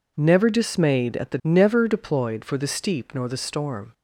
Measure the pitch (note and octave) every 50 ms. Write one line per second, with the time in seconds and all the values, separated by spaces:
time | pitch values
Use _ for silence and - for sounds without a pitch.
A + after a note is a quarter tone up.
0 | _ _ _ - D3 D#3+ F3 F#3+ A3 A#3 G#3+ A#3 A3 - - G3 E3 D3 C3+ B2+
1 | B2 A#2+ G#2+ - - - - C3 - D#3+ E3 F3+ G3 G#3 A3+ A#3+ A#3 A3 A3 -
2 | - - D#3 C3+ B2 A#2 A2+ G#2+ - - D3 C3 C#3+ C#3 - - - G#3+ F3+ C3
3 | - - - C3 B2 A#2+ C3 B2+ - - - D3+ D3 C#3+ B2+ G2+ G#2 A2+ _ _